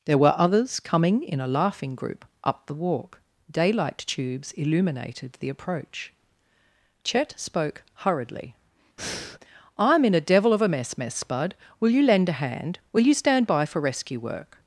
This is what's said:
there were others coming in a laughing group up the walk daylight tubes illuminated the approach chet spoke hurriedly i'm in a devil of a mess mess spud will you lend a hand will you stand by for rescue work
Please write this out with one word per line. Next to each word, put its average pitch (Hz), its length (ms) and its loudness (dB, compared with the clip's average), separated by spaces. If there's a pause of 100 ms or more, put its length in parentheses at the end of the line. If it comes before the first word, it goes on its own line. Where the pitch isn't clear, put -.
there 147 120 4
were 147 180 6
others 196 440 2
coming 175 420 2
in 170 180 -6
a 131 80 -6
laughing 139 460 -2
group - 320 -10 (180)
up - 220 -4
the - 80 -10
walk 160 480 -6 (300)
daylight 170 540 0
tubes 131 480 -6
illuminated 143 880 -2
the 131 80 -6
approach - 640 -10 (880)
chet - 340 -2
spoke - 460 -6 (120)
hurriedly 131 600 -6 (1200)
i'm 269 280 4
in 196 80 4
a 160 160 0
devil 202 240 6
of 208 80 2
a 214 60 2
mess 139 280 -2
mess 117 200 -8
spud 139 380 -4 (280)
will 226 80 4
you 262 120 4
lend 196 280 4
a 139 100 -4
hand 143 400 -6 (140)
will 226 80 4
you 277 120 6
stand 262 320 2
by 151 200 2
for 151 160 -4
rescue 131 380 -4
work - 360 -10 (120)